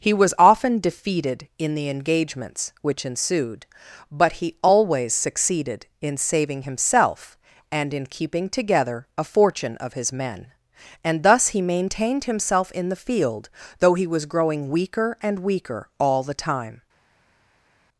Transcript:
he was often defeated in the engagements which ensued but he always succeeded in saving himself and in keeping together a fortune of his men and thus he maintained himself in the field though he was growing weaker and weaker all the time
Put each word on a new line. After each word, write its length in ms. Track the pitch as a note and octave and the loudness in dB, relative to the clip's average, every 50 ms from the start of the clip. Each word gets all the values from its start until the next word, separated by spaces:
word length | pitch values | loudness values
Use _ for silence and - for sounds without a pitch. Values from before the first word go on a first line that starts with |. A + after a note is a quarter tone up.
he 120 | - G#3+ G#3 | 4 4 6
was 200 | G3 G3 F3+ - - | 6 4 4 6 8
often 400 | F3 F#3+ A3 - - B3+ A#3+ A3 | 8 8 8 8 4 0 0 2
defeated 680 | F3 F3 - - _ G3+ F#3+ E3+ D3+ C3 B2+ - C#3+ _ _ - | 0 -2 -2 -2 _ -2 -2 -2 -2 -2 -4 -4 -10 _ _ -6
in 160 | E3 D3+ D3+ | -4 -2 -2
the 120 | D3+ D3 | -2 -4
engagements 840 | C#3+ C#3 C#3 C3+ D#3+ D#3+ E3 D#3+ D3+ - C3 A#2 - - - - - _ _ | -4 -4 -4 0 0 2 2 0 -2 -4 -10 -10 -10 -8 -8 -10 -10 _ _
which 240 | - D3 C#3 - - | -4 -2 -2 -2 -6
ensued 600 | C3+ B2 - - - F3+ E3 C3 A#2 G#2+ B2+ - _ _ - - - - - - _ | -8 -6 -6 -4 -2 0 -2 -2 -4 -8 -14 -18 _ _ -20 -20 -20 -20 -20 -20 _
but 300 | D3 D3 F3 E3 - - | 0 0 0 0 0 -4
he 180 | F3 E3+ _ _ - | -8 -8 _ _ 4
always 500 | F#3 G3 G#3+ A3 F3+ D3+ C3 B2 A2+ - | 6 6 6 4 4 0 -2 0 -2 -4
succeeded 760 | - - D3 - - - - F#3 D#3+ C#3+ B2+ G#2+ - - _ _ _ | -4 -4 -4 -4 -4 -2 -2 -2 -2 -4 -6 -8 -10 -12 _ _ _
in 160 | - D3 C#3+ | -6 -6 -4
saving 460 | C3+ - - - D#3 D3+ D3 C#3 C3+ | -4 -4 -2 0 0 0 -2 -4 -8
himself 760 | C3 C#3 C3 B2 - - - B3 G3+ G#2 D2+ - - - - _ _ _ _ _ _ _ | -8 -10 -6 -4 -2 2 4 4 4 2 0 -6 -16 -20 -20 _ _ _ _ _ _ _
and 240 | D#3 D3+ D3 C#3+ D3 | -4 -4 -2 -2 -4
in 100 | C#3+ C3+ | -6 -8
keeping 420 | - - - D#3+ D3+ - E3+ F#3 | -8 -6 -8 -6 -4 -2 -4 -4
together 600 | F#3+ - C4 A#3 G3+ F#3+ D3+ B2+ A#2+ A#2+ A#2 B2+ _ _ | -2 -4 -4 0 2 2 2 2 0 -4 -8 -10 _ _
a 60 | - D#3 | -8 -8
fortune 520 | - - G#3 G#3 G3 - - - A#2+ A#2 | 0 4 4 4 4 4 -2 -8 -8 -8
of 180 | - - B2 - | -8 -10 -10 -8
his 180 | C3+ A#2+ - C3 | -6 -6 -6 -6
men 380 | B2+ C3 B2+ G#2+ F#2 - B2 _ _ _ _ _ _ - - - _ - | -6 -6 -6 -8 -10 -14 -18 _ _ _ _ _ _ -20 -20 -20 _ -4
and 200 | E3 D#3+ D#3+ D3+ | -2 -2 4 6
thus 260 | F#3+ A3+ B3+ - - | 6 6 6 4 -2
he 140 | - G3+ F3+ | -2 -2 -2
maintained 600 | F3+ F3 F3+ F#3 F#3+ - - A3 A3+ C4 C#4 - | 0 0 0 -2 -4 -2 -4 -2 -2 -2 -2 -2
himself 460 | B3 A3 G#3 - - G3+ F#3 F#3 - - | -4 -4 -4 -2 0 0 0 0 -2 -6
in 160 | F#3 F3 F3+ | -6 -4 -4
the 140 | F#3+ - - | -6 -6 -6
field 460 | - B3 G#3+ D#3 A#2+ A2+ G#2+ A2 - _ - - - - _ | -4 -2 0 0 0 -2 -6 -12 -16 _ -20 -20 -20 -2 _
though 160 | F3+ F3+ F3+ | 4 4 4
he 100 | F3+ F#3+ | 4 0
was 220 | E3 E3 D#3+ D3+ | -2 -2 -4 -4
growing 420 | D3 D#3 E3 D#3+ D#3+ D3+ D3 C#3+ C3+ | -2 -2 0 0 0 0 -2 -4 -2
weaker 480 | D3 E3+ F#3 - - A3+ A3+ A#3 A#3 _ - | -2 -2 -2 -2 -2 -2 -2 -2 -4 _ -4
and 160 | G#3 G#3 F#3+ | -4 -4 -2
weaker 500 | F3+ G3+ G3 F3 _ - A#2+ G#2 - _ _ _ | -2 -2 -2 -2 _ -6 -8 -8 -8 _ _ _
all 240 | C#3+ C#3 C3+ C3 C3 | 0 0 2 0 -2
the 120 | C#3+ C#3+ | -4 -8
time 480 | - - D#3+ D3 C3 A#2 A2 A2 A#2 _ _ _ _ _ _ _ _ _ _ _ _ _ _ _ _ _ _ _ _ _ _ _ | -6 -4 -4 -4 -4 -6 -10 -16 -20 _ _ _ _ _ _ _ _ _ _ _ _ _ _ _ _ _ _ _ _ _ _ _